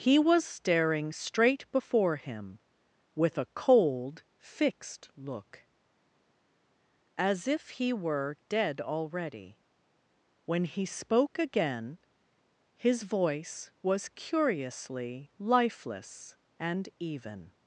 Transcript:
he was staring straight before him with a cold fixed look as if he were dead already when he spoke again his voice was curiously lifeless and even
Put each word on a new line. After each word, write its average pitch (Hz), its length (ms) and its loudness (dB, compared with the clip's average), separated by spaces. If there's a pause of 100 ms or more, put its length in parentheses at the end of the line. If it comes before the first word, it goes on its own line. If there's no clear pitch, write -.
he 269 160 6
was 320 260 6
staring 160 680 0
straight - 600 0
before 208 440 2
him 107 420 -10 (580)
with 156 220 2
a 135 160 -2
cold 151 720 4 (140)
fixed - 760 -4
look 135 500 -12 (1500)
as 190 300 0
if 302 220 -2 (120)
he 247 100 0
were 147 460 -2 (100)
dead 180 320 0
already 147 760 -6 (880)
when 170 200 0
he 190 200 -4
spoke - 540 0
again 147 580 -2 (760)
his 240 260 2
voice 175 720 -2 (100)
was 190 280 0
curiously 135 1300 -4
lifeless 214 960 -2 (220)
and 170 280 -4 (120)
even 110 540 -10 (140)